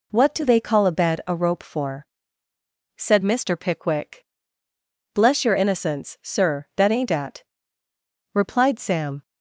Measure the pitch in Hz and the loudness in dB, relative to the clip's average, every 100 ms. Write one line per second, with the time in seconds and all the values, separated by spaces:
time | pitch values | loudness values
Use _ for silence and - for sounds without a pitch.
0 | _ 208 285 - 262 233 - 214 196 160 | _ 0 0 0 2 2 2 2 2 2
1 | 170 160 - 170 175 175 - 156 139 135 | 0 0 -4 -2 -2 -2 -6 -6 -6 -8
2 | - _ _ _ _ _ _ _ _ - | -14 _ _ _ _ _ _ _ _ -16
3 | - 208 190 247 - 170 - 165 175 151 | 0 2 2 -2 -2 -4 -4 -4 -2 -2
4 | - - _ _ _ _ _ _ _ _ | -4 -18 _ _ _ _ _ _ _ _
5 | _ - 226 285 240 185 202 185 165 143 | _ 2 2 2 0 2 0 0 -4 -4
6 | - - - - 180 143 - - 202 233 | -8 -18 -8 0 0 0 -8 0 0 0
7 | 254 156 139 - _ _ _ _ _ _ | -2 -4 -4 -14 _ _ _ _ _ _
8 | _ _ _ 202 196 247 262 226 - 170 | _ _ _ -2 -2 2 0 0 -4 -2
9 | 147 143 _ _ | -4 -8 _ _